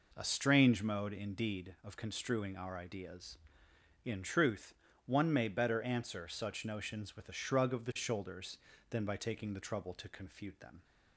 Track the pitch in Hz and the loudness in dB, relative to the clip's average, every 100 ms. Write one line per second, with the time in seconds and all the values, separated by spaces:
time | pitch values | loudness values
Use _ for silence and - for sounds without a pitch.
0 | _ - - - 139 139 131 104 107 104 | _ -8 -4 2 8 10 10 8 2 0
1 | 101 98 101 95 113 95 90 - 101 - | -2 -4 -6 -2 -2 -2 -6 -12 -14 -8
2 | 110 - - 117 98 92 92 92 87 98 | -6 -6 0 0 0 -4 -6 -6 -6 -8
3 | 87 87 - - - - - - _ _ | -8 -12 -14 -18 -20 -20 -20 -20 _ _
4 | 127 98 92 - 147 101 - - _ _ | -6 -4 0 4 4 2 -10 -20 _ _
5 | - 131 165 143 113 95 120 113 120 123 | 0 4 6 4 2 2 2 2 0 -2
6 | 120 92 85 - 107 - 110 107 - 107 | -2 -8 -8 -4 -4 -4 -4 -4 -4 -6
7 | 104 - - - - 131 127 123 117 - | -8 -12 -12 -8 2 4 4 2 -4 -4
8 | - 107 92 90 - - - - _ 117 | -2 -2 -2 -8 -10 -12 -18 -20 _ -4
9 | 101 101 117 107 107 95 - 107 90 87 | -2 -2 -4 -4 -4 -6 -4 -6 -6 -10
10 | - - 98 - 101 - - 87 _ _ | -12 -12 -14 -10 -12 -12 -18 -18 _ _
11 | _ | _